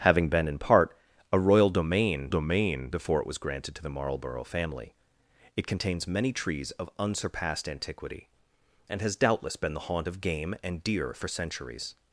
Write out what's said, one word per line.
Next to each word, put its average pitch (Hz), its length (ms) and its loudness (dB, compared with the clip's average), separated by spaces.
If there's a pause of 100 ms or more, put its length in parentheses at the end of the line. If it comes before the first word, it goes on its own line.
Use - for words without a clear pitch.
Having 85 280 6
been, 82 180 2
in 73 100 -4
part, 95 400 6 (340)
a 98 80 4
royal 101 300 8
domain 87 600 0
domain 78 640 0
before 80 300 0
it - 80 -2
was 69 120 -8
granted 71 360 -6
to - 80 -14
the 78 60 -6
Marlborough 67 560 -6
family, 78 480 -6 (640)
it 101 100 -2
contains 90 400 -2
many 107 260 0
trees 73 400 -4
of - 260 -8
unsurpassed 95 680 -2
antiquity, - 600 -10 (580)
and 95 140 -6
has 104 160 -2
doubtless - 400 2
been 78 160 -2
the 76 140 -6
haunt 85 200 -2
of 90 140 -6
game 82 420 -4
and 87 220 -6
deer 80 300 -2
for - 160 -8
centuries. 65 640 -8 (180)